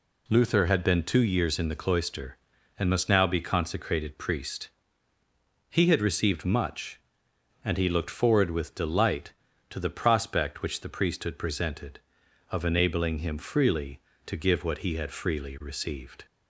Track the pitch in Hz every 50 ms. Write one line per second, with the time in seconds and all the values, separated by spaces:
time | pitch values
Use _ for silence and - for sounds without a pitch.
0 | _ _ _ _ _ - 107 120 120 - - 104 90 85 98 87 87 98 90 87
1 | 80 - - 127 120 104 92 90 85 80 78 - 82 78 80 - - 95 90 87
2 | 82 - - - 65 67 - _ _ _ _ _ _ _ _ - 101 90 92 92
3 | - - 101 95 92 90 90 87 82 - - 90 82 - - 87 - - 90 78
4 | 76 76 - - - - 80 69 67 - - - - - _ _ _ _ _ _
5 | _ _ _ _ _ _ _ _ _ _ _ _ _ _ - 165 175 170 175 120
6 | 104 104 - - - 104 90 78 - 92 101 120 98 73 - - - - - _
7 | _ _ _ _ _ _ _ _ _ _ _ _ _ 107 92 95 95 90 85 85
8 | 82 - - - - 120 110 104 98 87 85 85 82 - _ - 85 78 82 98
9 | 113 107 80 71 - - _ _ _ _ _ _ _ _ - 98 87 85 - -
10 | - 120 117 107 - - - 85 76 73 - - - 80 - - - - - -
11 | 101 87 80 - - 87 78 - - 82 78 - 87 80 76 - 73 69 - -
12 | _ _ _ _ _ _ _ _ _ _ - 87 82 85 82 87 90 87 85 87
13 | 85 82 80 78 80 85 78 78 - - - 147 139 117 85 78 71 69 71 _
14 | _ _ _ _ _ - - 82 92 95 87 78 - 82 76 - - 92 80 82
15 | 76 69 - - - 92 80 76 69 67 67 69 73 71 69 - - 82 73 67
16 | 64 67 - - - _ _ _ _